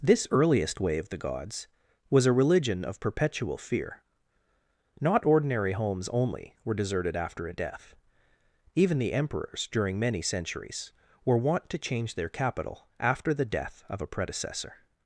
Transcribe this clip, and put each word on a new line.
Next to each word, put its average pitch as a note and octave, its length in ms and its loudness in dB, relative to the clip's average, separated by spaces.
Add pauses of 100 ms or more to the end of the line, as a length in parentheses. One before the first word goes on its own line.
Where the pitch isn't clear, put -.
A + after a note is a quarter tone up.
This G#3 280 4
earliest C3+ 480 2
Way E2 180 2
of D#2+ 120 -6
the F#2+ 80 -6
Gods C#2 500 -8 (420)
was C3 160 6
a C3 60 8
religion B2+ 520 4
of - 160 -8
perpetual G#2 560 -2
fear. - 460 -6 (1000)
Not E3+ 280 2
ordinary C3 460 4
homes F#2+ 360 -2
only G2 460 -2 (100)
were A2+ 80 0
deserted F#2+ 420 0
after E2+ 320 -4
a E2 60 -8
death: - 400 -8 (840)
even E3+ 220 4
the A#2 160 0
Emperors, - 580 -4
during G2 280 0
many A2 240 -2
centuries, - 680 -6 (320)
were B2+ 140 4
wont C#3+ 320 0
to - 80 -4
change A#2 380 -4
their E2+ 140 -4
capital - 580 -6 (120)
after B2+ 320 0
the C#3+ 140 0
death - 440 -6
of G2 120 -6
a D2+ 60 -4
predecessor. - 680 -6 (320)